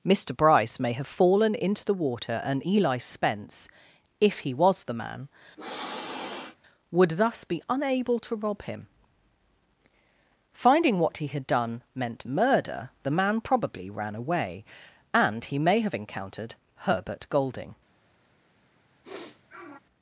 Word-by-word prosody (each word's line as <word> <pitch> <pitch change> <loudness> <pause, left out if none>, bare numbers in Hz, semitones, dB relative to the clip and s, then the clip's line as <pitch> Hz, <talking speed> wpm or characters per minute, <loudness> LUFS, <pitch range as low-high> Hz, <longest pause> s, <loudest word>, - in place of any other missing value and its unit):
Mister 195 -5 +4
Bryce 125 -5 +5
may 120 -2 -1
have 135 +2 -7
fallen 195 +8 +4
into 205 +3 -1
the 205 - +1
water 120 - -3
and 135 +3 -2
Eli 175 -9 +2
Spence, 105 -3 -2 0.5
if 210 -2 +4
he 140 - -5
was 185 +7 +3
the 120 - -6
man, 120 +4 -9 1.6
would 180 0 +5
thus 220 +8 +1
be 170 -3 -5
unable 255 -2 0
to 230 - -6
rob 210 -2 -5
him. - - -11 1.7
Finding 260 - +5
what 160 - +1
he 150 - -4
had 140 -1 -7
done 120 -1 -1
meant 120 -3 -6
murder 170 - +1
the 135 - -2
man 200 +7 +2
probably 160 - -2
ran 105 +1 -7
away, 120 - -3 0.5
and 115 +2 +3
he 140 - -2
may 180 +9 +4
have 205 -3 -2
encountered 105 0 -9 0.2
Herbert - - -3
Golding." 135 -4 -2
155 Hz, 125 wpm, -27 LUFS, -, 1.7 s, Bryce